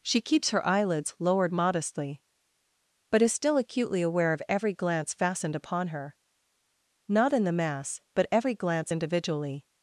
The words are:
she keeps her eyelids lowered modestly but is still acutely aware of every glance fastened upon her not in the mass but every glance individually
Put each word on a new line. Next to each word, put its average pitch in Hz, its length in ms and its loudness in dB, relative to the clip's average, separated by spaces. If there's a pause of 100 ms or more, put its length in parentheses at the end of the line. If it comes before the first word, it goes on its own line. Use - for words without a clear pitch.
she - 200 0
keeps - 280 0
her 208 160 0
eyelids 180 540 0
lowered 180 320 2
modestly 170 720 -2 (880)
but 220 100 4
is 226 120 4
still 294 240 0
acutely 233 440 0
aware 170 320 2
of 151 160 -4
every 202 240 0
glance 170 400 -4
fastened 180 420 -2
upon 175 340 -4
her 143 260 -10 (960)
not 233 220 4
in 247 100 2
the 180 80 2
mass 156 480 -2 (160)
but 185 160 4
every 233 240 2
glance 165 380 -2
individually 160 760 -2 (180)